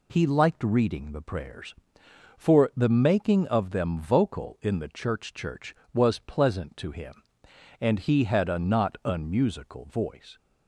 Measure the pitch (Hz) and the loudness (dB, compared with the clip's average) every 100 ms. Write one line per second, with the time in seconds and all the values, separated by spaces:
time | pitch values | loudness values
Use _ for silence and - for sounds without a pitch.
0 | _ 170 160 143 160 - 110 117 107 78 | _ 0 2 4 2 2 0 2 0 -2
1 | 73 76 - 90 - - - - _ _ | -8 -12 -8 -10 -10 -16 -18 -20 _ _
2 | - - - _ - 156 131 - 120 117 | -20 -20 -20 _ 4 6 6 2 4 4
3 | 135 202 - 202 180 117 95 95 85 82 | 4 2 2 2 2 0 0 -2 -2 -4
4 | 78 131 202 - 82 - 107 92 73 - | 2 2 2 -4 -10 -6 -4 -4 -6 -8
5 | 120 113 - - - 62 - - _ 120 | -6 -6 -10 -12 -12 -12 -18 -20 _ 2
6 | 120 - - - 139 95 76 - 85 80 | 2 0 -8 0 0 0 -10 -12 -12 -10
7 | 69 - _ _ _ - - _ 120 107 | -14 -18 _ _ _ -20 -20 _ -2 0
8 | - 147 110 107 90 87 87 113 98 - | 0 0 2 0 0 -2 0 0 0 -4
9 | - 87 78 101 131 - 69 71 76 117 | -6 -6 -4 -2 -2 -4 -16 -18 -10 -6
10 | 95 - - - _ _ | -6 -8 -20 -20 _ _